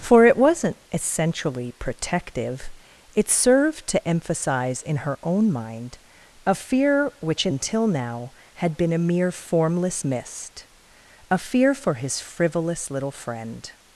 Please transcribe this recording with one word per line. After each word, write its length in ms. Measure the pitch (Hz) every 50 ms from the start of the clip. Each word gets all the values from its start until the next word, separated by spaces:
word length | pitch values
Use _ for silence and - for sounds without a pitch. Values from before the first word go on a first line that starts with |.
For 240 | - - 240 226 233
it 100 | 233 -
wasn't 420 | - 254 302 339 - - 175 - - _ _
essentially 800 | - 165 - - - - 160 165 165 - - 156 127 127 123 123 -
protective; 920 | _ - 131 120 - - - - 175 - - - 127 113 120 127 135 - - - - - - - - _ - -
it 140 | 214 208 -
served 560 | - - - 247 254 269 285 311 311 - -
to 180 | - - - -
emphasize 720 | 165 165 170 - - 165 - - 160 139 127 127 127 127 -
in 160 | - - 151
her 220 | 139 - 147 135 - -
own 280 | 165 175 202 220 220
mind 480 | 151 120 113 110 113 113 120 123 - - - - - - - - _ - -
a 100 | 185 190
fear 580 | - - - 254 254 277 285 285 277 285 277 - -
which 240 | - 160 156 - -
until 400 | 190 151 135 - - - 220 226
now 460 | 220 175 135 120 120 117 120 120 123 - - - - _
had 200 | - 175 175 151
been 160 | - 175 165
a 60 | 165
mere 340 | 165 170 170 175 175 180 180
formless 720 | 175 - - - - 165 160 160 170 175 180 185 - - -
mist, 640 | 139 131 117 - - - - - - _ - - _ - - _ - - - - - - - - -
a 80 | 185
fear 360 | 180 - - - 247 254 277 277
for 180 | - - 196 147
his 260 | 113 131 135 - -
frivolous 720 | - - - - 170 165 - 175 160 170 170 - - -
little 220 | 139 135 135 139
friend. 600 | - - - - 117 113 113 113 117 120 - - - _ _ _ _